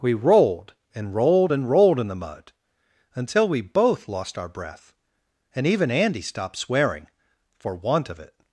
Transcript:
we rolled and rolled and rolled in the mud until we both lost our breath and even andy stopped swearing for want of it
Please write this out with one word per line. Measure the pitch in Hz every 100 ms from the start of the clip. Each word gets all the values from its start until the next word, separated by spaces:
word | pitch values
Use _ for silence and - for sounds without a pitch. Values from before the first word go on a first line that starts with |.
we | 123
rolled | 113 127 214 127 87 98 _ _
and | 113 104
rolled | 101 135 185 185
and | 139 123
rolled | 151 202 139
in | 107
the |
mud | 92 82 76 - _ _ _ _ _ _
until | - 123 208 214
we | 139
both | 92 185 226 123 -
lost | 95 95 -
our | 87
breath | 87 82 78 _ _ _ _ _ _ _
and | 127 143
even | 208 147
andy | 127 220 117
stopped | - - 95 -
swearing | - 131 139 76 78 _ _ _ _ _
for | 104
want | 92 101 160 135
of | 82
it | 78 _ _